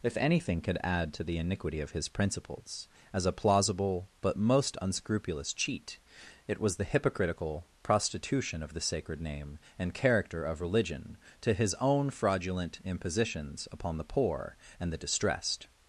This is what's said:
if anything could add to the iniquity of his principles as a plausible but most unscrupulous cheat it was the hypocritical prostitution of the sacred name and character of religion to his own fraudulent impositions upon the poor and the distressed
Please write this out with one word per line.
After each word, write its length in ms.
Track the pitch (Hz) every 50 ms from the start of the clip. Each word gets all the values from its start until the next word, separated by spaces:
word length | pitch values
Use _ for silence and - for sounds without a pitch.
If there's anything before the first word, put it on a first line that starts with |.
| -
if 140 | 120 -
anything 440 | - 127 151 170 170 - - 90 82
could 180 | - - 87 - -
add 300 | 90 90 87 85 78 -
to 100 | - 82
the 140 | 82 85
iniquity 420 | 82 82 87 98 - - 80 73 78
of 120 | 73 -
his 180 | - 80 73 -
principles 800 | _ - 101 98 - - - - 71 - - - - - - _ _ - - - -
as 140 | 98 87
a 40 | 92
plausible 760 | 87 - - 107 98 101 101 101 98 87 98 98 92 87 92 - _ _
but 140 | - 95 -
most 400 | - 107 117 131 139 139 - - -
unscrupulous 720 | 92 95 92 - - - 110 104 - - 80 71 69 - -
cheat 460 | - - - 127 - - - - - _ _ - - - - - - _
it 120 | - 104 -
was 180 | 107 104 87
the 60 | - 98
hypocritical 840 | - - 143 - 139 - - 98 82 85 - 87 78 76 76 - _ _ _ _
prostitution 800 | - 107 104 - - - 95 - - 139 135 - - - 80 78
of 100 | 73 76
the 80 | 80
sacred 380 | - - 87 78 - - 80 73
name 400 | 80 76 73 71 73 73 71 - - - -
and 160 | - 90 90 -
character 500 | - - 127 120 104 - - - 82 73
of 180 | 78 82 76
religion 560 | 87 85 95 117 101 82 80 67 - - - - - - - _
to 120 | - 123 104
his 220 | 90 117 98 - -
own 300 | 123 135 139 139 143 139
fraudulent 680 | - - - 101 95 92 87 92 92 90 87 80 - - -
impositions 840 | 92 90 85 - 92 80 107 117 110 - 80 73 69 71 - - -
upon 260 | - - - 87 82
the 60 | 78 76
poor 540 | - - 139 131 95 76 64 - - - _ - - - -
and 140 | 90 85
the 60 | 80 78
distressed 680 | - - - - - 95 - - - - - - - - _ _ _